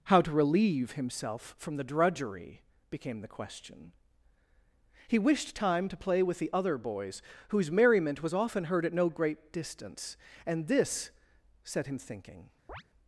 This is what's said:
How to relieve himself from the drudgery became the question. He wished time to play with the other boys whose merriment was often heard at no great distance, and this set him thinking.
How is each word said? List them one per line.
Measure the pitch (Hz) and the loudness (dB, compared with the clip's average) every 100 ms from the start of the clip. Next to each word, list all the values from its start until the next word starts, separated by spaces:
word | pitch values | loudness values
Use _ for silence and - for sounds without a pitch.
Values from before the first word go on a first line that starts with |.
How | - 190 | 6 6
to | 165 | 6
relieve | 151 147 175 220 143 120 | 4 4 4 4 2 -2
himself | - 127 - 120 110 - - | -4 -6 -4 -6 -8 -12 -12
from | - 147 | -8 -6
the | |
drudgery | 131 147 175 165 123 95 87 - _ _ _ | -2 4 4 2 -6 -8 -14 -18 _ _ _
became | 147 139 113 | -10 -8 -8
the | 104 | -10
question. | - 104 - - - 80 _ _ _ _ _ _ _ _ _ _ - - | -10 -10 -12 -18 -18 -20 _ _ _ _ _ _ _ _ _ _ -20 0
He | 226 | 2
wished | 220 285 - | 4 2 -2
time | - 202 175 185 | -2 2 2 0
to | 170 | -4
play | 196 185 | 0 2
with | 185 170 | 2 0
the | 160 | -2
other | 185 190 135 | 0 0 -2
boys | 117 101 98 - - - - | -2 -4 -6 -10 -16 -20 -2
whose | 208 151 | 0 2
merriment | 180 240 214 156 143 | 4 6 6 2 -2
was | 160 | -2
often | 180 226 202 | -2 -2 -2
heard | 160 180 | 0 0
at | 165 | 0
no | 170 175 | 0 0
great | 160 160 151 - | 0 -2 -2 -10
distance, | 175 151 - 104 - - - - - | -10 -8 -12 -14 -12 -14 -14 -20 -10
and | - 165 156 | -4 -4 2
this | - 175 - - _ _ _ _ _ | 2 2 -2 -8 _ _ _ _ _
set | - 170 135 | -6 -6 -4
him | 135 | -8
thinking. | - 104 - 92 - _ - - _ _ | -8 -14 -14 -20 -20 _ -18 -18 _ _